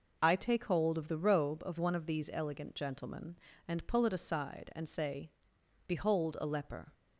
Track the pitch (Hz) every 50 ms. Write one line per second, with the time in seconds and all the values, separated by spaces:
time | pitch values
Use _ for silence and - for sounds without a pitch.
0 | _ _ _ _ - 165 180 190 - - 240 226 - - 185 165 160 165 160 160
1 | 147 156 165 156 170 214 202 170 147 143 156 156 - - 165 170 170 175 180 170
2 | 156 160 156 156 147 - - - 156 147 147 - 147 - - - 147 139 135 -
3 | 135 - - - - 170 175 - - - - - _ - 170 170 - - - 240
4 | 233 220 190 180 - - 170 151 143 139 - - - - - - 165 151 - -
5 | 156 143 139 139 156 156 _ _ _ _ _ _ _ _ _ _ _ - 180 -
6 | - 208 208 180 165 160 - - - 151 151 147 139 - - 82 80 - _ _
7 | _ _ _